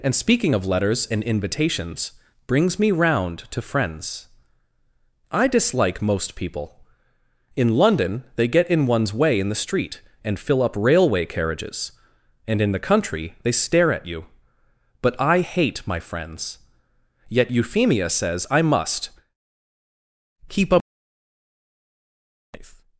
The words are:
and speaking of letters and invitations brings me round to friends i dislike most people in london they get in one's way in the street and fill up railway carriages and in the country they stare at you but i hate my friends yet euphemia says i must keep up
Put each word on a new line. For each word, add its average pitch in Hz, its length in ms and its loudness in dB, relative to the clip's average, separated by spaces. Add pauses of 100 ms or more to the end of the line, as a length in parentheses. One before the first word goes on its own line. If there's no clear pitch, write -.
and 135 140 0
speaking 220 400 2
of 95 120 0
letters 95 400 0
and 107 180 -4
invitations 104 880 -4 (340)
brings 165 320 0
me 214 100 2
round 143 500 0 (120)
to - 100 -4
friends - 640 -6 (1000)
i 208 180 2
dislike 127 540 0
most 104 340 -2
people 80 480 -8 (720)
in 117 200 2
london 131 480 2 (120)
they 120 120 2
get 170 220 2
in 156 160 2
one's 113 280 2
way 123 260 2
in 98 100 -2
the 107 60 -4
street - 460 -6 (220)
and 104 160 -2
fill 131 240 0
up 120 140 0
railway 113 500 4
carriages - 680 -6 (540)
and 107 160 -2
in 104 100 2
the 95 80 -2
country 82 640 -2
they 123 100 -2
stare 165 400 2
at 90 140 -6
you 82 200 -10 (760)
but 123 180 0
i 165 200 4
hate 170 460 -2
my 87 140 -4
friends 80 600 -12 (680)
yet 120 240 2
euphemia 120 580 2
says 90 400 -4
i 147 120 2
must 135 480 0 (1400)
keep - 240 0
up 180 100 6 (2250)